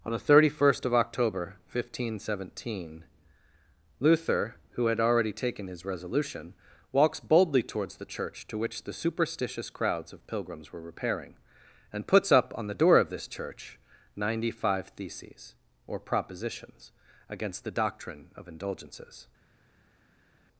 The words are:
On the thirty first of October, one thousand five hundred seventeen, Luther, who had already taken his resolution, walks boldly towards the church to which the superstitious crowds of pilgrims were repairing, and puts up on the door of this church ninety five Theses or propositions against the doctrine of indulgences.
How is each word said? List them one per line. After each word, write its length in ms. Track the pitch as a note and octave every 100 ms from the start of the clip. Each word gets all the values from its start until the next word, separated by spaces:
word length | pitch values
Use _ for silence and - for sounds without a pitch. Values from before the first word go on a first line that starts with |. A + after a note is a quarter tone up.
On 100 | A2+
the 60 | A2+
thirty 340 | - D3 D#3
first 300 | - C#3+ C3
of 120 | B2+
October, 640 | A#2+ A2+ - A#2 F2+ F2 G2 _
one 120 | B2
thousand 80 | -
five 140 | -
hundred 160 | A#2 A2
seventeen, 800 | - G2+ F#2+ - A#2+ G#2 E2 D#2+ - _ _ _ _ _ _ _ _ _
Luther, 560 | D3 E3 - F2+ G#2+ - _
who 160 | - A#2
had 120 | A2
already 320 | A#2 A#2+ A2
taken 360 | - B2 A#2+ F#2+
his 180 | F2+
resolution, 720 | F#2+ F2+ F2+ B2+ C#3+ - E2 - - - _
walks 280 | C3+ D3+ -
boldly 420 | A2 D#3+ F3+ C3+
towards 360 | - A2 F#2+ -
the 80 |
church 420 | G2 - F#2 - -
to 100 | G#2+
which 280 | A2+ -
the 80 | -
superstitious 760 | - E3+ D#3+ E3 - B2 - A2
crowds 420 | - A2 E2+ E2
of 140 | F#2
pilgrims 480 | - A2 F2+ D#2+ D#2
were 80 | E2+
repairing, 540 | E2 - A#2+ F#2+ C#2+ - _ - - - _
and 140 | G#2+ -
puts 240 | - -
up 200 | C3+ - -
on 80 |
the 80 | G#2+
door 240 | G2 E3+ D3
of 140 | E2+
this 160 | F2+ -
church 500 | - D2+ - - - _ - _
ninety 340 | - G#2 A2+ A2+
five 380 | - G#2+ F#2+ F#2
Theses 680 | - F#2+ - - - - _ _ _
or 140 | - G#2+
propositions 920 | - A2+ - F2+ A2+ - - - - _ - - _
against 340 | G#2 G#2 -
the 80 | A2
doctrine 600 | G2 A2 - - D2 D#2
of 120 | - E2+
indulgences. 800 | D#2+ G2 F#2+ D#2 - - - - _ _ _ _ _ _ _ _ _ _ _ _